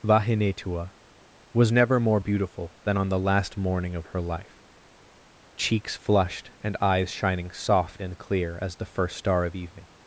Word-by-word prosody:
Vahinetua 105 -5 +2 0.6
was 120 -1 +6
never 125 +1 +6
more 110 -3 +4
beautiful 95 -4 -3
than 100 -1 +1
on 95 0 +1
the 95 -1 +1
last 100 +1 +1
morning 90 -2 -2
of 85 0 -8
her 90 - -4
life, 85 -1 -8 0.9
cheeks 110 -1 0
flushed 95 -3 +1
and 105 -1 -3
eyes 95 -2 +3
shining 90 -2 -2
soft - - +1
and 90 -2 -7
clear 85 -3 -3
as 95 -2 -5
the - - -7
first 90 -1 -3
star 90 -2 +1
of 85 +1 -4
evening. 90 -2 -12
95 Hz, 160 wpm, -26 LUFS, 90-105 Hz, 0.9 s, was